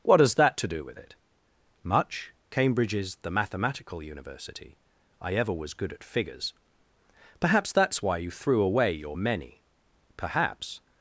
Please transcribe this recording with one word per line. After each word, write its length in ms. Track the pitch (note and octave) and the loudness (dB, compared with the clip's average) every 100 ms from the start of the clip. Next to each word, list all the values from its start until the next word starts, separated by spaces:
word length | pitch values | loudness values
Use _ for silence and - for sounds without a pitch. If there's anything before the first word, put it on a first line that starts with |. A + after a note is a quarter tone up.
"What 160 | - F3+ | 8 8
has 160 | C3+ | 8
that 220 | - D3 - | 6 2 2
to 100 | E2+ | -6
do 160 | D#2+ | -6
with 140 | C2 A#1 | -10 -16
it?" 180 | - - _ _ _ _ _ _ | -20 -20 _ _ _ _ _ _
"Much. 500 | E2+ A2 - - - _ _ | 0 2 2 -10 -14 _ _
Cambridge 420 | - C3 B2 A2+ | 2 2 2 0
is 240 | G#2 F#2+ - | -2 -6 -8
the 140 | F2 | -2
mathematical 720 | F#2+ G#2 F#2 A#2+ D3+ - E2+ | -2 -2 -2 -4 -4 -12 -12
university. 760 | D#2 D2 C#2 C2 - - - _ _ _ _ _ | -10 -12 -14 -14 -16 -16 -20 _ _ _ _ _
I 120 | F2 | -2
ever 200 | G2+ A2 | 0 0
was 200 | E2+ D2+ | -2 -6
good 200 | - F#2+ | -8 -8
at 100 | E2+ | -10
figures." 500 | - - D2 C2 - _ _ _ _ _ _ _ - _ | -6 -4 -4 -8 -10 _ _ _ _ _ _ _ -20 _
"Perhaps 320 | D#3+ G#3 - | 2 2 2
that's 280 | - F#3+ - | 2 2 0
why 160 | G2+ E2+ | -2 -2
you 140 | F2 | -4
threw 300 | - - A#2+ | -4 2 4
away 320 | F#2+ A2+ A2+ | 4 2 0
your 240 | D#2+ D2 | 0 -6
many." 480 | D#2 A2 G#2 B1 _ _ _ _ _ _ | -4 -2 -2 -6 _ _ _ _ _ _
"Perhaps. 680 | - F2+ D#3 D3 - - - _ _ | -8 -4 -2 -2 -4 -14 -14 _ _